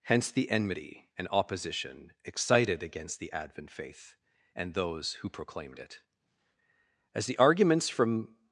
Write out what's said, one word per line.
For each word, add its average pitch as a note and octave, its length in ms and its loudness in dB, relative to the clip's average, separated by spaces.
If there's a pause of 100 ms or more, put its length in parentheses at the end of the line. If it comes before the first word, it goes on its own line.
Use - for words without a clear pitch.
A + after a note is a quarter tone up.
Hence A#2+ 280 4
the - 180 0
enmity F#2 680 -2
and F#2 140 -6
opposition D#2 800 -2 (120)
excited G2 560 2
against D#2+ 380 -10
the E2 120 -10
advent D2+ 380 -8
faith - 460 -14 (380)
and F2 200 -6
those E2 400 -4
who - 160 -8
proclaimed C#2 500 -12
it. - 220 -18 (1120)
As - 120 -4
the C3 120 -4
arguments E3 520 6
from A2+ 480 0 (140)